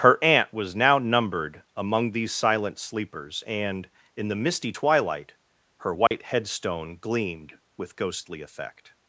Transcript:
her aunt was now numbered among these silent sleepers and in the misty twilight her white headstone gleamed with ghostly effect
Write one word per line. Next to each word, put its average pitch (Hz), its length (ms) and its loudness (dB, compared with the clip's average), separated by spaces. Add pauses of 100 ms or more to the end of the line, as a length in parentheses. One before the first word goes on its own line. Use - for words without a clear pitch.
her 131 220 10
aunt 151 280 4
was 98 240 -4
now 131 220 6
numbered 101 640 0 (160)
among 110 340 0
these 113 200 -4
silent 107 480 0
sleepers 80 680 -8
and 101 420 -4 (300)
in 107 120 -4
the 101 60 -2
misty 120 380 -4
twilight 101 640 0 (460)
her 92 140 -2
white 95 300 0
headstone 90 800 -4
gleamed 92 540 -4 (240)
with - 180 -8
ghostly 87 460 -6
effect - 500 -14 (180)